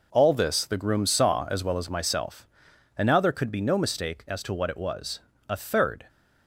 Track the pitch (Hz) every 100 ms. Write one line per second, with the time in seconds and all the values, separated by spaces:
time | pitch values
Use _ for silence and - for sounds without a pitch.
0 | _ 120 147 135 82 - - 101 104 104
1 | 101 - 120 64 64 98 92 90 87 87
2 | 85 85 57 - _ _ - _ _ -
3 | 107 165 185 - 117 104 104 196 160 -
4 | 85 80 - 95 - 90 87 - 90 53
5 | - - _ _ - 101 - 220 98 57
6 | - _ _ _